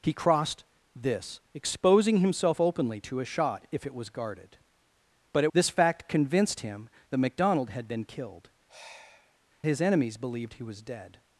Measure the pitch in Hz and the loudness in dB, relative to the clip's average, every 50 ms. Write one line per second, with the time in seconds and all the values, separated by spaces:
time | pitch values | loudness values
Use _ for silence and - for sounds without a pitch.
0 | - 160 151 - - 175 165 147 156 - - - _ _ _ _ _ _ _ 127 | 0 -2 -2 2 2 4 4 4 2 -4 -6 -12 _ _ _ _ _ _ _ -6
1 | 117 135 117 98 - - - - _ _ _ 147 - - - - - 185 190 214 | -4 -2 -2 -2 -6 -12 -16 -16 _ _ _ -10 -8 -8 -6 2 6 8 8 8
2 | 208 226 220 190 180 196 170 - - 170 160 - 170 175 170 - 139 117 113 104 | 6 6 4 4 4 4 2 2 0 0 2 2 2 2 2 0 -2 -2 -2 -6
3 | - - 131 127 127 - - - 156 135 104 92 - _ - 151 - 139 131 123 | -8 -6 -6 -6 -6 -4 -2 0 0 0 -2 -6 -10 _ -8 -8 -8 -8 -10 -10
4 | 117 - - 127 117 110 98 92 92 - - _ _ _ _ _ _ _ _ _ | -12 -10 -8 -8 -8 -8 -8 -12 -16 -20 -20 _ _ _ _ _ _ _ _ _
5 | _ _ _ _ _ _ - 147 143 156 - 175 170 - - - 170 165 170 - | _ _ _ _ _ _ 0 0 0 4 2 2 2 2 2 4 4 4 2 -2
6 | - - - 156 147 135 160 190 208 - - - - 110 104 104 110 - _ - | -8 -2 2 2 2 4 2 2 2 0 -2 -8 -8 -10 -10 -10 -14 -18 _ -20
7 | _ _ - 131 131 127 _ - 180 202 190 147 127 110 95 127 117 107 117 113 | _ _ -2 0 0 0 _ 0 0 2 2 0 -2 -4 -8 -10 -8 -6 -6 -6
8 | 110 - - - 131 104 87 87 - - _ _ _ _ - - - - - - | -6 -8 -10 -12 -12 -12 -12 -18 -20 -20 _ _ _ _ -20 -20 -20 -20 -20 -20
9 | - - - _ _ _ _ _ _ _ _ _ - 156 147 127 165 190 202 160 | -20 -20 -20 _ _ _ _ _ _ _ _ _ -2 -2 0 0 2 2 2 2
10 | 127 113 107 107 131 127 120 120 117 110 - - 123 113 104 101 113 - 123 107 | 2 0 -4 -8 -8 -6 -6 -6 -8 -10 -10 -12 -12 -12 -12 -12 -12 -12 -12 -12
11 | 92 92 - - _ _ _ | -14 -18 -20 -20 _ _ _